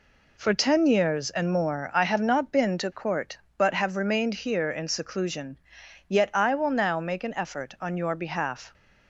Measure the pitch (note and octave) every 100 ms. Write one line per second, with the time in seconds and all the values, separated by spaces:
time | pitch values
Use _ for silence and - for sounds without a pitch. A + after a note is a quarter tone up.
0 | _ _ _ _ G#3+ G3+ B3+ D#4 D#4+ G#3+
1 | E3 D3+ C#3 - F3 F3+ D#3+ C#3+ C#3 F3
2 | F3+ G#3+ A3 C4 C#4 C#4 A3 F3+ F#3+ -
3 | A3 E3+ - - _ - G3 F#3+ G3 F#3+
4 | G3+ G#3+ A#3 G#3 B3+ G3+ D#3 C#3+ D#3+ -
5 | - G3 F3+ D#3 C3+ C3+ _ - - -
6 | _ G3 G3+ G3 A3 C#4 D4+ B3+ F#3+ E3
7 | E3+ F#3 A3+ G3+ F3+ D3 C3 - F3+ F3
8 | E3+ E3 E3 E3 C#3+ B2+ - _ _ _